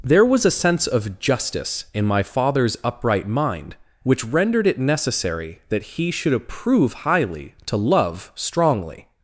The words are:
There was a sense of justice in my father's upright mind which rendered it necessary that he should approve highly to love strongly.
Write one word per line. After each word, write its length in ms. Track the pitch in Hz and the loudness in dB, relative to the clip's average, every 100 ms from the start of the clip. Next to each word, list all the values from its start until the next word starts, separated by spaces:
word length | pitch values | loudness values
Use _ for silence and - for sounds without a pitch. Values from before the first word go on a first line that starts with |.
There 220 | 123 170 | 4 4
was 200 | 247 262 | 6 4
a 60 | 190 | 2
sense 360 | - 175 175 - | 2 0 2 0
of 320 | 120 104 92 | -2 -2 -4
justice 680 | - 123 - 76 - - - | -2 -2 -2 -6 -8 -10 -8
in 120 | 107 104 | -2 0
my 180 | 101 | 0
father's 540 | 98 131 127 139 120 - | 0 0 0 2 0 0
upright 440 | 120 - 120 104 98 | -6 -2 0 0 0
mind 480 | 123 147 85 69 - _ _ | -2 -2 -4 -12 -20 _ _
which 200 | 127 127 | 0 0
rendered 420 | 113 151 208 233 196 | 2 0 2 2 2
it 140 | - | 0
necessary 800 | 131 151 - - 90 82 82 - _ | 0 0 -2 -2 -4 -4 -8 -14 _
that 160 | 104 | -4
he 260 | - - 170 | -4 -4 -4
should 220 | - 156 | -2 0
approve 640 | 123 - - 233 254 127 - | 0 -2 -6 2 4 2 0
highly 500 | 147 175 110 78 69 - - | 0 0 0 -6 -12 -16 -4
to 100 | 107 | -2
love 560 | 110 180 92 87 - | 2 2 2 -4 -16
strongly. 760 | - - 170 165 117 82 - - _ | -10 -6 0 2 2 -4 -14 -20 _